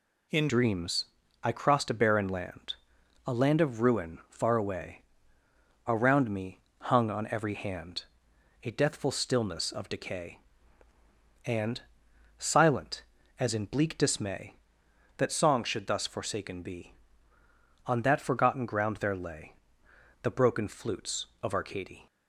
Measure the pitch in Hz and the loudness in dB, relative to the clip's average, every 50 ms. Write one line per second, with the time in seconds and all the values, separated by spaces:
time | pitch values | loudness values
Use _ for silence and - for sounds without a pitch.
0 | _ _ _ _ _ _ - 156 151 147 117 120 123 117 101 87 85 98 - - | _ _ _ _ _ _ 0 2 2 4 2 4 4 2 2 0 -4 -4 -4 -6
1 | - _ _ _ _ _ _ _ - 117 117 - - 147 143 143 - - 120 107 | -6 _ _ _ _ _ _ _ -4 -4 -4 0 2 4 4 4 2 -4 0 2
2 | 117 110 107 104 101 95 92 90 87 87 - - _ - - _ _ _ _ _ | 4 4 4 4 2 0 -2 -4 -6 -8 -12 -16 _ -16 -16 _ _ _ _ _
3 | _ _ _ _ _ - 123 117 135 143 151 156 170 139 120 110 117 123 120 104 | _ _ _ _ _ -4 0 2 2 4 4 4 2 0 0 4 4 4 4 4
4 | 85 82 82 - - _ - - 117 113 117 113 104 101 95 87 - 87 - - | -2 -6 -12 -16 -18 _ -6 -2 0 2 2 2 0 -2 -4 -6 -8 -10 -14 -20
5 | _ _ _ _ _ _ _ _ _ _ _ _ _ _ _ _ _ - 117 107 | _ _ _ _ _ _ _ _ _ _ _ _ _ _ _ _ _ -2 0 4
6 | 117 131 139 143 131 110 101 98 92 92 - _ _ _ _ _ - - 131 123 | 6 6 6 6 4 2 -2 -4 -6 -8 -12 _ _ _ _ _ -2 2 4 4
7 | 117 107 101 104 110 - 120 110 110 104 101 - - 104 92 87 80 87 85 - | 4 2 -2 -4 -4 -4 -4 -4 -4 -4 -4 -4 -6 -6 -6 -6 -8 -10 -12 -14
8 | - _ _ _ _ _ _ _ _ _ _ _ - 120 104 - 143 151 - - | -14 _ _ _ _ _ _ _ _ _ _ _ -10 -8 0 0 0 0 0 -2
9 | - 143 - - - - 135 123 113 98 85 - - - - - 98 - 101 95 | -4 -2 -2 -2 -2 0 0 0 0 0 -4 -4 -6 -6 -6 -8 -8 -8 -10 -10
10 | - - 101 90 87 87 - - _ _ _ _ _ _ _ _ - _ _ _ | -8 -8 -8 -8 -8 -12 -16 -20 _ _ _ _ _ _ _ _ -20 _ _ _
11 | _ _ _ _ _ _ _ _ _ - 117 110 107 110 123 - - _ _ _ | _ _ _ _ _ _ _ _ _ -2 -2 0 0 -2 -4 -6 -10 _ _ _
12 | _ _ _ _ _ _ _ _ - - - 147 160 160 131 92 82 - - - | _ _ _ _ _ _ _ _ -6 4 6 8 8 8 6 2 -2 -8 -14 -14
13 | - _ _ _ _ _ _ - 131 120 110 110 104 - - 131 156 160 - - | -14 _ _ _ _ _ _ -4 -2 -2 0 -2 -4 -2 0 0 0 0 2 2
14 | 151 127 - - 110 98 92 - - - - _ _ _ _ _ _ _ _ _ | 2 2 2 -2 -4 -6 -6 -8 -10 -16 -20 _ _ _ _ _ _ _ _ _
15 | _ _ _ - 139 - - - 170 156 139 120 104 - - 117 98 - 104 95 | _ _ _ -4 -2 -2 0 2 4 4 4 2 0 -2 -6 -6 -2 -2 -2 -2
16 | - - - 104 - - - 107 95 - 92 90 87 101 90 87 87 - - _ | -2 -6 -6 -8 -8 -6 -6 -6 -6 -8 -10 -10 -10 -10 -12 -12 -14 -18 -20 _
17 | _ _ _ _ _ _ _ _ _ _ _ _ _ _ _ _ _ - 123 120 | _ _ _ _ _ _ _ _ _ _ _ _ _ _ _ _ _ -2 -2 2
18 | 110 135 143 147 - - 135 117 127 127 - 135 120 - 107 107 104 110 107 - | 4 2 2 2 2 -2 2 4 4 2 2 0 -6 -2 0 0 0 0 -2 -2
19 | - 101 98 92 90 85 80 78 - - - _ _ _ _ _ _ _ - - | -2 -2 -2 -2 -6 -8 -10 -12 -16 -18 -20 _ _ _ _ _ _ _ -20 -20
20 | - _ _ _ - 123 - - 127 117 - - 107 95 - - - 117 95 - | -20 _ _ _ -6 -4 2 4 4 4 4 2 -4 -4 -8 -8 -6 -6 -6 -4
21 | - - - - - _ _ _ - 113 98 92 85 - - 98 92 - 85 - | -6 -8 -8 -8 -8 _ _ _ -6 -2 -2 -2 -4 -4 -8 -10 -10 -10 -14 -20
22 | - _ _ _ _ | -20 _ _ _ _